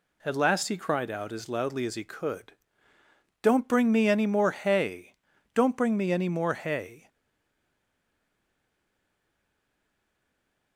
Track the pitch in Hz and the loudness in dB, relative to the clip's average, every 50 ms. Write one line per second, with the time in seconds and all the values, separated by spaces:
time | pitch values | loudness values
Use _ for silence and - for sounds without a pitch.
0 | _ _ _ _ - 151 139 139 143 151 180 143 - - 208 180 - - 156 135 | _ _ _ _ -8 -6 -2 0 2 2 2 0 -2 -6 -6 -6 -4 -2 -2 -2
1 | 127 113 110 104 104 107 113 110 110 120 120 117 127 139 135 135 123 113 107 117 | -2 -4 -6 -8 -8 -8 -10 -12 -8 -6 -4 -4 -4 -4 -4 -4 -4 -4 -6 -8
2 | 101 - - - 175 147 113 92 - - _ _ _ _ _ _ _ _ _ _ | -12 -12 -12 -8 -6 -6 -6 -6 -12 -20 _ _ _ _ _ _ _ _ _ _
3 | _ _ _ _ _ _ _ _ - 214 240 262 247 - 240 247 247 226 220 226 | _ _ _ _ _ _ _ _ 2 4 4 4 2 2 2 2 4 4 4 4
4 | 220 208 208 208 220 208 202 208 208 190 - - - 196 196 196 156 101 92 90 | 4 4 4 2 2 0 2 2 2 2 0 -2 0 2 2 2 2 -2 -4 -10
5 | 90 - _ _ _ _ _ _ _ _ _ 226 247 262 247 - 247 233 220 202 | -16 -20 _ _ _ _ _ _ _ _ _ 2 2 2 2 0 0 0 0 0
6 | 196 180 175 180 185 180 175 165 165 170 147 - - 160 151 127 98 90 - - | 0 0 0 0 0 -2 -2 -2 -2 -2 -2 -4 -4 -6 -4 -4 -6 -10 -16 -20
7 | _ _ _ _ _ _ _ _ _ _ _ _ _ _ _ _ _ _ _ _ | _ _ _ _ _ _ _ _ _ _ _ _ _ _ _ _ _ _ _ _
8 | _ _ _ _ _ _ _ _ _ _ _ _ _ _ _ _ _ _ _ _ | _ _ _ _ _ _ _ _ _ _ _ _ _ _ _ _ _ _ _ _
9 | _ _ _ _ _ _ _ _ _ _ _ _ _ _ _ _ _ _ _ _ | _ _ _ _ _ _ _ _ _ _ _ _ _ _ _ _ _ _ _ _
10 | _ _ _ _ _ _ _ _ _ _ _ _ _ _ _ | _ _ _ _ _ _ _ _ _ _ _ _ _ _ _